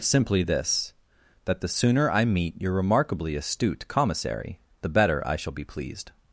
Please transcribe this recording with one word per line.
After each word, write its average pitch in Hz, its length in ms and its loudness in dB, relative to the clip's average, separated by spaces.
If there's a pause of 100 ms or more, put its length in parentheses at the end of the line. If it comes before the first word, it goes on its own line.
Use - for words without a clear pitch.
"Simply 101 420 2
this, 80 520 -2 (520)
that 92 160 -2
the 95 60 -4
sooner 123 420 2
I 101 160 2
meet 90 360 0
your 92 120 0
remarkably 92 640 0
astute - 520 -2
commissary - 720 -2 (220)
the 90 80 -4
better 80 380 4
I 73 80 -2
shall - 180 -8
be 71 120 -8
pleased." - 460 -10 (220)